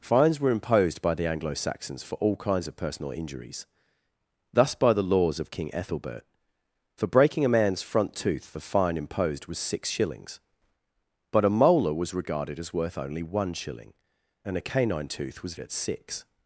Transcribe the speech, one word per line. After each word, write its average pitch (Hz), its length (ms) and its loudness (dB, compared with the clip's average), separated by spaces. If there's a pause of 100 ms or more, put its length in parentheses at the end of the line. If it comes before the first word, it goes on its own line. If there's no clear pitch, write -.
Fines 143 380 4
were 139 100 2
imposed 107 520 4
by 85 120 2
the 82 140 -2
Anglo 80 260 -2
Saxons - 480 -6
for - 140 -8
all 104 200 2
kinds 92 320 -2
of 71 80 -12
personal 73 360 -6
injuries. 67 560 -10 (840)
Thus 120 220 4
by 123 200 4
the 101 100 2
laws 90 360 4
of 78 120 -6
King 78 220 -6
Ethelbert, 69 520 -6 (720)
for 107 100 -2
breaking 143 380 4
a 127 40 2
man's 107 320 2
front - 340 -2
tooth 78 360 -4
the - 80 -10
fine 87 380 0
imposed 78 480 -2
was 85 120 -10
six - 320 -6
shillings, 67 500 -6 (920)
but 104 140 4
a 101 40 6
molar 117 440 4
was 85 220 -4
regarded 73 440 -4
as 82 140 -10
worth 82 240 -2
only 73 260 -6
one 92 300 -2
shilling, 57 400 -10 (500)
and 95 140 -6
a 87 40 -2
canine 98 460 0
tooth - 360 -8
was 90 160 -8
at - 120 -12
six. - 540 -8 (200)